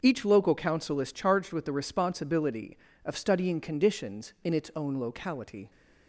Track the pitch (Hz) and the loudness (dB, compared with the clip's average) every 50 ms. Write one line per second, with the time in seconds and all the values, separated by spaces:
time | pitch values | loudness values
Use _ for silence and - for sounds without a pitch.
0 | - 254 254 - - 202 202 208 190 175 156 - - 175 160 160 - - 147 139 | 6 4 4 4 4 6 6 6 6 4 2 2 0 -2 -2 -2 -2 -2 -2 -2
1 | 131 - - - - 190 190 196 175 - 170 160 - 151 139 143 139 - - 202 | -2 -4 -6 -2 2 4 4 4 2 -2 -6 -6 -4 -2 -4 -4 -4 -4 -2 -2
2 | 180 180 180 - 160 143 165 160 151 143 113 110 104 98 - _ - _ _ _ | -2 -2 -2 -4 -4 0 0 0 0 0 -2 -4 -10 -12 -16 _ -20 _ _ _
3 | _ - - - - - 190 180 185 180 170 156 - - 147 147 165 214 202 - | _ -10 -10 -4 2 2 2 2 2 0 -2 -2 -4 -6 0 2 2 2 2 0
4 | 135 104 98 107 110 - _ _ _ 170 165 156 - - - 156 151 143 135 135 | -8 -10 -10 -10 -12 -14 _ _ _ 0 0 0 -2 -4 -8 -6 -4 -2 -2 -2
5 | 123 117 120 - - 190 160 127 104 - - 101 98 - _ _ _ _ _ _ | -4 -4 -6 -6 -8 -8 -8 -8 -10 -12 -12 -14 -14 -14 _ _ _ _ _ _
6 | _ | _